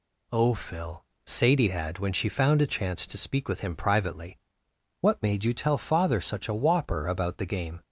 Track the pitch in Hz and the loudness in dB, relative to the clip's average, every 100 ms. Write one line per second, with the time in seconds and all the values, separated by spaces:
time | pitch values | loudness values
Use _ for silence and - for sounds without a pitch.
0 | _ _ _ 113 120 117 - 82 85 85 | _ _ _ 2 2 0 -6 -8 -8 -10
1 | _ _ - - 120 139 107 90 78 90 | _ _ 0 4 6 6 4 0 -4 -2
2 | 98 92 107 - 139 151 147 - 95 87 | -2 0 -2 0 2 4 2 0 -2 -2
3 | - - - 135 - 92 95 - 101 104 | -2 0 0 0 -2 -4 -4 -2 2 2
4 | 95 82 85 - _ _ _ _ _ _ | 0 -6 -14 -16 _ _ _ _ _ _
5 | 156 156 104 101 110 120 151 147 - 160 | 0 2 0 0 0 0 0 -2 0 0
6 | 180 107 - - - 110 143 175 - 82 | 2 0 -2 -4 -4 0 2 0 0 -2
7 | 82 92 87 - 92 95 82 82 _ | -2 -2 -2 -4 -4 -4 -4 -10 _